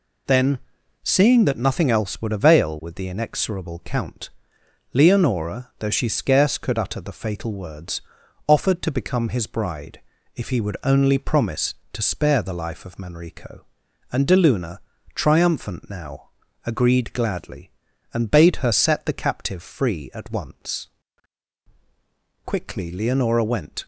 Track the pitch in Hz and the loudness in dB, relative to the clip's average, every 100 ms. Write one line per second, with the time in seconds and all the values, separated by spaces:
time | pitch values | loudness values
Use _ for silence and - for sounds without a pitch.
0 | _ _ - 131 131 139 - _ _ _ | _ _ 0 2 2 -2 -6 _ _ _
1 | - - 214 247 175 113 131 - 139 110 | -4 4 6 6 4 2 0 2 2 2
2 | 104 - 110 104 139 160 80 78 82 85 | 0 -6 -4 2 6 6 4 -4 -8 -8
3 | 92 92 117 - - 98 87 85 - 135 | -8 -6 -6 -6 -6 -6 -6 -10 -4 -4
4 | 85 - - - _ _ _ _ _ 123 | -4 -12 -18 -18 _ _ _ _ _ 4
5 | 160 196 156 90 80 104 - _ 107 - | 6 6 4 2 -4 -6 -12 _ -4 -2
6 | 117 - - 131 143 - - 113 98 - | -4 -4 2 4 2 0 -2 -2 -4 -6
7 | 87 - 113 104 117 101 85 76 82 - | -10 -8 -6 -4 -6 -6 -8 -10 -8 -10
8 | - _ _ _ - 151 - 170 - 135 | -10 _ _ _ 2 2 4 0 -2 -4
9 | - 123 117 120 110 - 98 78 73 - | -2 -2 -2 -2 -4 -4 -4 -4 -10 -16
10 | _ _ _ - - 127 104 - 131 139 | _ _ _ -10 -4 -2 -2 -4 0 2
11 | 139 139 - 151 104 76 - - _ - | 4 2 2 0 0 -4 -8 -10 _ -6
12 | - - 151 135 92 87 82 82 92 - | -6 0 0 0 0 -6 -6 -8 -14 -12
13 | 92 85 85 - - - _ _ _ _ | -12 -10 -12 -14 -16 -16 _ _ _ _
14 | _ 127 139 185 170 104 85 87 _ _ | _ -2 4 6 6 4 -4 -12 _ _
15 | - - 151 160 175 160 - 87 - 95 | -16 -2 2 4 4 0 -4 -8 -8 -10
16 | 78 69 _ _ _ _ - 113 123 127 | -8 -12 _ _ _ _ -8 2 4 4
17 | 117 - 117 90 - 67 - _ _ _ | 0 -2 -2 -2 -6 -16 -16 _ _ _
18 | _ 120 113 151 170 - 127 - - 156 | _ -4 4 6 6 4 0 0 0 -2
19 | - - 143 - - 90 - - 170 85 | -4 -4 -4 -4 -8 -10 -12 -2 -2 -2
20 | 69 110 107 107 69 - - - - _ | -6 -12 -6 -6 -8 -14 -12 -10 -12 _
21 | _ _ _ _ _ _ _ _ _ _ | _ _ _ _ _ _ _ _ _ _
22 | _ _ _ _ - 190 - - 85 90 | _ _ _ _ -6 -6 -4 -8 -6 -4
23 | 113 131 120 117 110 117 78 - | -2 0 2 2 0 -2 -6 -14